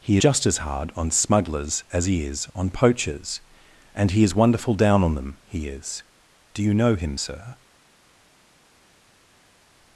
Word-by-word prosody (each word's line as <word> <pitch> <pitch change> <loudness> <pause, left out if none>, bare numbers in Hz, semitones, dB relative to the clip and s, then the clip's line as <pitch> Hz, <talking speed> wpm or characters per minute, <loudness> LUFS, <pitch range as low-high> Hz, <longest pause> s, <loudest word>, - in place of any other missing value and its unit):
He 100 - +3
just 135 +6 +4
as - - +3
hard 75 +1 -7
on 80 -2 -4
smugglers 80 -5 +1
as 90 0 0
he 90 -6 -1
is 70 0 -6
on 95 +1 -3
poachers, 120 - 0 0.5
and 100 -1 +1
he 110 +4 +4
is 95 -4 +2
wonderful 115 +2 +3
down 100 -2 +4
on 80 -2 +1
them, 70 -1 -10
he 75 -3 -8
is. 70 -1 -9 0.5
Do - - -5
you 105 -1 +2
know 115 +1 +3
him, 75 -7 -7
sir?" - - -8
90 Hz, 150 wpm, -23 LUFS, 75-105 Hz, 0.5 s, just